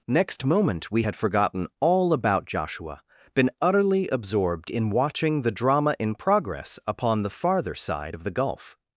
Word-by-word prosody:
Next 165 +8 +1
moment 135 - +1
we 115 +2 +2
had 105 -2 -2
forgotten 100 -4 0
all 175 +2 +4
about 155 - +1
Joshua, - - -7 0.3
been 130 -1 +4
utterly 195 +1 +3
absorbed 95 -8 -1
in 115 -2 -1
watching 150 +6 +1
the 120 -2 0
drama 140 +7 +2
in 110 -1 -2
progress 200 - 0
upon 110 -3 0
the 100 - -3
farther 180 - -1
side 75 +2 -3
of 85 - -12
the - - -4
gulf. - - -4
125 Hz, 160 wpm, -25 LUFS, 105-170 Hz, 0.3 s, all